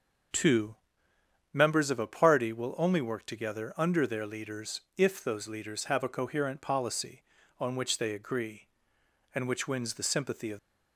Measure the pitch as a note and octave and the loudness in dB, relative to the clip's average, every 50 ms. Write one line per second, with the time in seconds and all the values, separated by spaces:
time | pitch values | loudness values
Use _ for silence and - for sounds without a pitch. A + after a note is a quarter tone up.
0 | _ _ _ _ _ _ - - - E3 B2+ A2+ G#2 A2 A2 _ _ _ _ _ | _ _ _ _ _ _ -4 2 4 6 6 6 2 -2 -10 _ _ _ _ _
1 | _ _ _ _ _ _ _ _ _ _ - C#3 D3+ D#3 D#3 D#3 D3 C#3 C3+ A#2 | _ _ _ _ _ _ _ _ _ _ 2 4 4 6 6 2 2 2 0 -2
2 | A2 - - - E3+ E3 D3+ C3 A#2 A2+ A2+ A#2 A#2 B2+ - - E3 F#3 F#3 E3+ | -2 -4 2 6 8 8 8 6 4 -2 -2 -4 -6 -6 -2 0 2 2 2 2
3 | B2+ A2+ A2+ G2+ - - A#2+ A2 A2+ A2 G#2 G#2+ A2 B2+ - - D#3 F3 F3+ E3 | 0 -2 -4 -6 -6 -10 -8 -4 -4 -4 -4 -4 -8 -6 -2 0 0 2 4 2
4 | C3+ A2+ A2+ G#2+ G#2+ G#2 G#2+ A2 A2 G#2 G#2+ G#2+ A2 - - - _ _ _ - | 2 2 0 -4 -4 -6 -6 -10 -8 -8 -8 -8 -8 -8 -10 -10 _ _ _ 4
5 | F#3+ F#3+ F#3+ - - C3 A2 G#2 G#2 A2 A2 A2 G2+ G#2+ G#2+ - - - C#3+ B2+ | 4 4 4 -2 -2 -2 -2 -2 -4 -8 -8 -8 -8 -8 -8 -8 -2 0 0 0
6 | C3+ B2 - - B2+ A2+ - D3+ C#3+ C3+ C3+ - - - C#3 C3+ B2+ A2 - - | 0 -2 -2 -4 -4 -2 -2 -2 -2 -2 -4 -6 -2 0 0 0 0 -2 -4 -4
7 | - - C3 - _ _ _ - - _ _ _ C3+ B2 B2+ B2+ B2+ - - - | -6 -8 -12 -20 _ _ _ -20 -20 _ _ _ -4 -2 0 -2 -2 -2 0 0
8 | A#2+ A2 G#2 G2+ - - C#3 B2 A2+ A2 G#2+ G#2 - _ _ _ _ _ _ _ | 0 -2 -2 -4 -4 -2 -2 -2 -2 -4 -8 -14 -20 _ _ _ _ _ _ _
9 | _ _ _ _ _ _ - C3+ B2+ B2 B2 - - - C3+ B2+ A#2+ A2+ - - | _ _ _ _ _ _ -6 -4 -2 0 -2 -2 0 -2 -2 -2 -2 -4 -4 -4
10 | - - - D3+ C3+ - - - - A2 G#2 G2+ _ _ _ _ _ _ _ | -2 0 0 0 0 -2 -6 -4 -4 -6 -6 -8 _ _ _ _ _ _ _